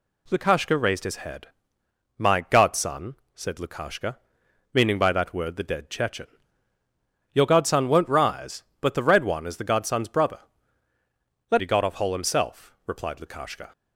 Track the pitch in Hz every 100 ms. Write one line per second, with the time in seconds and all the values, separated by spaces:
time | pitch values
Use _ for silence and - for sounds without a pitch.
0 | _ _ _ 185 190 196 - 156 110 95
1 | 98 - 82 67 - _ _ _ _ _
2 | _ - 107 95 85 117 95 - 85 71
3 | 95 139 _ - - 85 87 - 73 -
4 | 104 - _ _ _ _ _ 131 113 101
5 | 95 90 87 90 82 87 90 76 - -
6 | 117 - - _ _ _ _ _ _ _
7 | _ _ _ 135 139 165 - 147 127 160
8 | 170 143 139 131 131 - _ _ 139 -
9 | 127 196 117 80 82 85 110 110 - 120
10 | 110 156 156 - _ _ _ _ _ _
11 | _ _ _ _ _ 233 92 107 98 -
12 | 98 92 90 147 76 - - _ - -
13 | 82 71 80 78 65 - - _ _